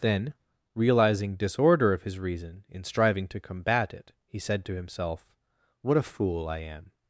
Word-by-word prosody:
Then, 110 +4 0 0.4
realizing 110 -4 +4
disorder 120 - +5
of 95 - -2
his 95 -3 -8
reason 90 +1 -8
in 95 +1 -13
striving 100 -2 +2
to 100 - -10
combat 95 +3 0
it, - - -18
he 105 - -10
said 100 0 -3
to 95 - -7
himself: 90 -2 -8 0.5
"What 145 +5 +3
a - - +3
fool 85 -9 -3
I 80 0 -5
am! 80 +4 -14
100 Hz, 170 wpm, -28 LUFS, 90-110 Hz, 0.5 s, disorder